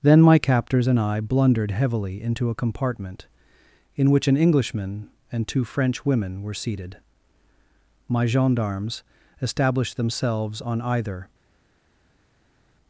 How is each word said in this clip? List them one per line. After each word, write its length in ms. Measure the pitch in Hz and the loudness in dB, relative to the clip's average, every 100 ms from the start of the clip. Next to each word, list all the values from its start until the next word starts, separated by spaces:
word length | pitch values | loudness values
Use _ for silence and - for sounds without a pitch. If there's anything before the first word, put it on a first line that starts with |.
Then 180 | 143 156 | 8 8
my 180 | 160 160 | 8 6
captors 480 | - 123 - 127 123 | 4 0 2 0 2
and 120 | 123 | 2
I 200 | 104 107 | 0 -2
blundered 520 | 107 131 131 113 107 | -2 2 2 2 0
heavily 500 | 98 131 117 98 95 | -2 -2 -2 -4 -6
into 280 | 117 117 120 | -6 -2 -4
a 60 | |
compartment 720 | 113 120 - 131 113 95 92 - _ _ _ _ _ _ | -2 -4 -4 -6 -6 -10 -12 -20 _ _ _ _ _ _
in 140 | - 139 | 0 2
which 180 | 139 139 | 4 2
an 100 | 139 | 4
Englishman 720 | 165 151 120 107 98 101 107 _ _ | 4 2 0 -6 -8 -10 -14 _ _
and 160 | 120 113 | -6 -4
two 180 | 135 | -4
French 400 | 120 - 131 123 | -4 -2 -2 -2
women 360 | 143 127 95 95 | -2 0 -2 -8
were 140 | 104 | -10
seated. 420 | 104 - 98 90 - _ _ _ _ _ _ _ _ _ _ - | -8 -8 -8 -10 -16 _ _ _ _ _ _ _ _ _ _ -4
My 180 | 120 | -2
gendarmes 800 | 120 131 131 117 104 98 107 - _ _ _ _ | 0 2 2 0 -2 -6 -8 -10 _ _ _ _
established 540 | 123 - 131 127 120 - | -6 0 0 0 -4 -4
themselves 640 | 117 - 123 110 110 107 | -4 -2 -4 -2 -6 -8
on 200 | 120 117 | -6 -6
either 480 | 120 123 107 92 92 _ _ _ _ _ _ _ _ _ _ _ _ _ _ _ | -2 -4 -4 -10 -14 _ _ _ _ _ _ _ _ _ _ _ _ _ _ _